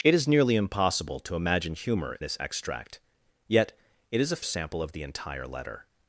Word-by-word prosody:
It 155 +2 +9
is 155 -5 +3
nearly 140 -5 +7
impossible 100 -3 +1
to - - -7
imagine 85 -1 +1
humor 90 0 -2
this - - -4
extract, - - -5 0.5
yet - - +4 0.3
it 115 - +1
is 140 +5 +2
a 165 - -3
sample 80 -1 -3
of 80 -1 -6
the 80 - -8
entire 70 -2 -7
letter. 65 0 -10
90 Hz, 180 wpm, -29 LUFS, 80-120 Hz, 0.5 s, It